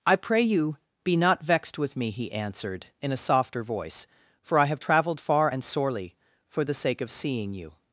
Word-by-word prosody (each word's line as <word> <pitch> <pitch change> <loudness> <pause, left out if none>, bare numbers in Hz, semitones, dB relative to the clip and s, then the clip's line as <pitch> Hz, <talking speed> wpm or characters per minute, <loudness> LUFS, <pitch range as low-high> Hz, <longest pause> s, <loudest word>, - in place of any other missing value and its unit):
'"I 190 - +8
pray 225 +4 +2
you 165 -10 +2 0.3
be 180 -1 +2
not 175 0 +4
vexed 165 0 +1
with 145 -2 -3
me," 120 -3 -2
he 115 +1 -7
answered, 100 -3 -6
in 140 - -2
a 135 - -1
softer 130 -2 +1
voice; 115 +1 -7 0.3
"for 160 - +1
I 145 - +8
have 150 -2 -3
travelled 160 +1 +3
far 155 +1 +3
and 130 -3 -1
sorely, 115 - -3 0.3
for 155 - -1
the 145 +1 -2
sake 130 -2 -2
of 120 - -5
seeing 110 -9 -4
you. 80 -4 -12
140 Hz, 205 wpm, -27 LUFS, 115-160 Hz, 0.3 s, I